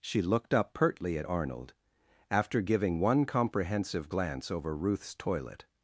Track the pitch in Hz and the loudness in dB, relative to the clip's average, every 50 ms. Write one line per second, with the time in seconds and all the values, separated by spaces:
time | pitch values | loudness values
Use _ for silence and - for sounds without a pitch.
0 | - - - 113 87 87 107 117 _ _ 139 117 101 - _ - 160 165 - - | -10 0 0 0 2 4 2 0 _ _ 2 2 2 0 _ 0 0 0 2 -2
1 | - 90 85 76 - - 90 85 78 67 62 62 64 - _ _ _ _ _ _ | -4 -2 -2 -2 -2 -2 -2 -2 -2 -2 -4 -8 -10 -14 _ _ _ _ _ _
2 | _ _ _ _ _ _ 101 104 104 - - 120 95 90 110 101 104 92 85 82 | _ _ _ _ _ _ 0 0 0 2 0 -2 2 2 2 2 4 2 2 2
3 | 90 110 127 143 143 - - 123 120 117 - 101 90 85 107 101 98 - - 87 | 2 4 4 4 2 2 2 0 0 2 0 -2 -2 0 -2 -2 -2 -2 -4 -6
4 | 76 71 90 92 92 82 69 67 - - 98 85 73 80 78 76 85 101 101 - | -6 -2 -2 -2 -2 -2 -4 -6 -6 -6 -6 -4 -4 -4 -4 0 0 0 0 0
5 | - - - - - 104 92 76 65 57 50 - - _ _ _ | -4 -14 -16 -6 -4 -2 -2 -2 -4 -8 -12 -16 -20 _ _ _